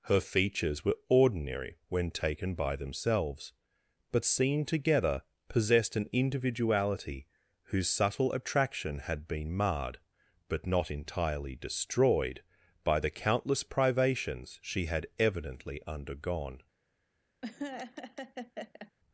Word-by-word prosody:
Her 100 - +4
features 95 -6 0
were - - +2
ordinary 100 - +4
when 90 -2 -1
taken 80 +5 -2
by 70 -3 -1
themselves, 70 - -2 0.6
but - - +2
seen 140 +3 +3
together 145 - +2 0.3
possessed 115 -1 +4
an 105 - -1
individuality 115 - 0 0.4
whose 95 -3 0
subtle 105 +8 +2
attraction 130 - 0
had 75 +2 -5
been 75 -1 -5
marred, 85 -11 -1 0.5
but - - -4
not 90 -4 0
entirely 75 -2 -4
destroyed, - - +1 0.4
by - - +3
the - - 0
countless 140 - +1
privations 130 - +1
she 90 - -3
had 80 -1 -3
evidently 75 - -1
undergone. 70 -1 -6
90 Hz, 100 wpm, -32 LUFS, 75-120 Hz, 0.6 s, Her